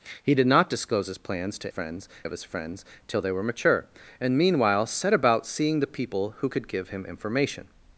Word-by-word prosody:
He 145 Hz, -, +4 dB
did 130 Hz, -2 st, +4 dB
not 170 Hz, +7 st, +7 dB
disclose 100 Hz, -6 st, -1 dB
his 95 Hz, 0 st, -8 dB
plans 95 Hz, +2 st, -6 dB
to -, -, -9 dB
friends 85 Hz, +2 st, -8 dB
of -, -, -8 dB
his -, -, -8 dB
friends 85 Hz, +4 st, -9 dB, 0.2 s
till -, -, -1 dB
they 95 Hz, -, -2 dB
were 95 Hz, +1 st, -3 dB
mature, -, -, +2 dB, 0.3 s
and 130 Hz, +1 st, +1 dB
meanwhile 115 Hz, -, +4 dB
set 195 Hz, -, +1 dB
about 115 Hz, -, +4 dB
seeing 155 Hz, +6 st, 0 dB
the 140 Hz, -, +1 dB
people 110 Hz, -7 st, -5 dB
who 135 Hz, -, -2 dB
could -, -, -5 dB
give 95 Hz, 0 st, -5 dB
him 95 Hz, -2 st, -8 dB
information. 115 Hz, +10 st, -3 dB
110 Hz, 205 wpm, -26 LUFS, 95-140 Hz, 0.3 s, not